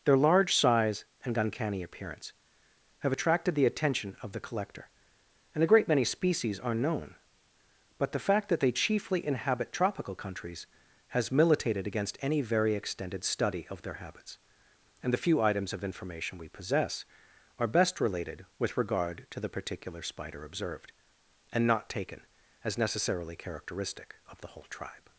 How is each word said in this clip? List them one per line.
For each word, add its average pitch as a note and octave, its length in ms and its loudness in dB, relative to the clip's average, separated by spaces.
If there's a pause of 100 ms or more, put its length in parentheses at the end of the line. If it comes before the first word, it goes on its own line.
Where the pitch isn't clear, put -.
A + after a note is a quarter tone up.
Their C#3 120 8
large F3 380 6
size A2+ 500 4 (180)
and A#2 140 -2
uncanny G#2+ 460 -2
appearance - 500 -10 (680)
have C#3 120 0
attracted E3 420 2
the C#3+ 140 6
attention B2 560 0
of G#2 80 -8
the G#2+ 80 -6
collector, - 500 -8 (640)
and D#3 80 0
a E3 60 6
great G#3+ 220 6
many C#3 160 6
species B2 520 0
are A#2 180 -2
known, A#2+ 400 -2 (840)
but - 160 -2
the C3+ 120 -4
fact G3+ 220 2
that E3 140 2
they B2+ 100 6
chiefly G3 540 0
inhabit C3 480 -2
tropical F3+ 420 0
countries - 520 -10 (420)
has B2 240 -2
militated C3 520 4
against G2+ 360 -2
any D3 180 0
very A2 360 2
extended F#2+ 500 -6
study F2+ 440 -2
of F#2+ 120 -10
their F2+ 140 -8
habits, - 420 -14 (680)
and B2+ 80 0
the - 140 0
few D#3+ 160 4
items G2+ 320 2
of G2 100 -6
information F#2 540 -8
we E2 100 -12
possess A2 560 -2 (540)
are A#2 100 0
best E3+ 320 2
related F2 460 -2 (120)
with A#2 200 -2
regard F#2+ 520 -2
to G#2+ 120 -8
the G2+ 80 -4
particular F2+ 520 -8
spider D#2 440 -10
observed, F2 480 -8 (580)
and A#2 160 2
not A2+ 220 2
taken - 320 -8 (420)
as G#2+ 140 -2
necessarily F#2 580 -2
characteristic - 800 -8 (140)
of - 100 -18
the - 80 -14
whole - 220 -18
tribe. - 320 -12 (160)